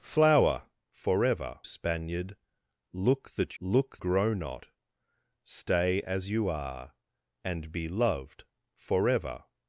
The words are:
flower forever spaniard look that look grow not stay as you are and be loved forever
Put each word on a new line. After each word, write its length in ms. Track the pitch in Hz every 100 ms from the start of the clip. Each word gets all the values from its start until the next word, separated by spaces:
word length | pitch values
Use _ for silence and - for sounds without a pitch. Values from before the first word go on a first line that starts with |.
flower 600 | - 156 156 151 85 67 - _ _
forever 680 | - - 95 123 95 64 60
spaniard 720 | - - 82 82 82 87 90 - _ _ _ _ _
look 380 | 92 101 135 -
that 280 | - 92 -
look 380 | 92 117 135 -
grow 380 | 90 92 107
not 360 | 104 76 64 - _ _ _ _ _ _ _
stay 580 | - - - 90 90 95
as 260 | - 95 95
you 180 | 110 101
are 460 | 78 67 65 65 _ _ _ _ _
and 280 | 95 85 78
be 180 | 85 80
loved 560 | 95 120 73 67 - - _ _ _
forever 680 | - 95 110 123 78 62 _ _